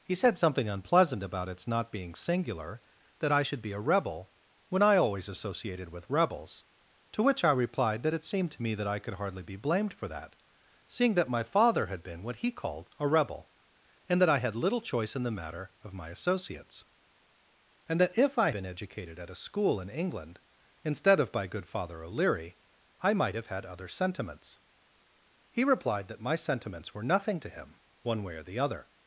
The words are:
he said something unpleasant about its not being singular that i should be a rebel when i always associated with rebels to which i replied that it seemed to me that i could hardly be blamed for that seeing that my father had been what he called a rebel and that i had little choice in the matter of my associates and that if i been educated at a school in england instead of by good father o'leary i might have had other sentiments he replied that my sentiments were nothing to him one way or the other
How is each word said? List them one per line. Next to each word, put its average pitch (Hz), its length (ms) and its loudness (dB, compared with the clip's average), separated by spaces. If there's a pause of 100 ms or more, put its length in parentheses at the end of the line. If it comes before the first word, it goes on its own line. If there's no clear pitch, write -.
he 180 120 0
said 226 240 4
something 131 320 2
unpleasant 127 540 4
about 92 260 -2
its - 180 -8
not 117 240 0
being 90 240 -6
singular 110 680 -2 (380)
that 147 140 2
i 143 100 6
should 135 180 -4
be 101 120 -4
a 101 80 -4
rebel 113 500 0 (380)
when 190 140 2
i 208 140 6
always 104 320 2
associated 92 600 -6
with 85 200 -12
rebels 127 560 -2 (480)
to 220 100 2
which 269 200 4
i 160 80 6
replied 123 520 2
that 156 100 2
it 160 120 -4
seemed 185 280 0
to - 100 -6
me 113 120 0
that 101 120 -2
i 104 120 0
could 104 160 -6
hardly 95 280 -6
be 98 140 -10
blamed 170 360 0
for - 160 -8
that 78 260 -10 (520)
seeing 240 280 0
that 170 140 2
my 120 140 0
father 190 440 4
had 90 160 -6
been 87 200 -10
what 120 140 -6
he 240 140 -2
called 80 380 -8 (100)
a 147 80 0
rebel 151 440 2 (580)
and 180 120 4
that 175 80 8
i 143 100 6
had 107 160 0
little 165 260 0
choice 113 340 -2
in 127 80 -2
the 120 80 0
matter 85 420 -8 (100)
of 95 100 -12
my 85 180 -10
associates - 720 -4 (1040)
and 165 100 0
that 180 180 4
if 262 220 2
i 185 120 2
been 101 140 -4
educated 90 540 -10
at 87 120 -12
a 90 40 -12
school 170 460 0
in 92 80 -8
england 107 500 -6 (460)
instead 160 340 4
of 127 140 0
by 98 140 -2
good 95 200 -6
father 85 380 -6
o'leary 98 500 -2 (460)
i 202 120 2
might 127 220 0
have 113 120 -4
had 98 180 -6
other 90 240 -12
sentiments 123 680 -4 (920)
he 240 140 0
replied 110 440 2
that 107 120 -14
my 135 160 0
sentiments 107 580 -4
were 104 80 -6
nothing 180 380 2
to - 80 -12
him - 320 -16 (220)
one 110 200 0
way 87 140 -6
or 78 60 -10
the 92 180 -6
other 127 260 -2 (200)